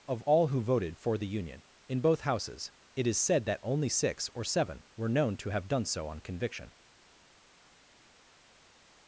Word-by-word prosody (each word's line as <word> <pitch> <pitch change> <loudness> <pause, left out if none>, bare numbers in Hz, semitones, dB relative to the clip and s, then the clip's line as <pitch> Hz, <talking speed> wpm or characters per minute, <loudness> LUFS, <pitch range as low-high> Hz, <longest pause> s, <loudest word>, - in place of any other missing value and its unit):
Of 125 -4 -3
all 155 +4 +6
who 135 -3 0
voted 105 -9 0
for 115 -2 0
the 105 -1 -5
Union, 95 -9 -7 0.3
in 130 0 0
both 160 +3 +4
Houses, 135 -6 -3 0.2
it 130 -2 0
is 115 -3 +3
said - - +4
that 105 -2 -1
only 135 +4 0
six - - +1
or - - -7
seven - - 0
were 115 0 -3
known 115 -6 +3
to 100 - -7
have 100 -2 -3
done 130 -1 +1
so 80 -4 -2
on 75 +1 -10
conviction. 90 -2 -6
115 Hz, 170 wpm, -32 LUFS, 100-130 Hz, 0.3 s, all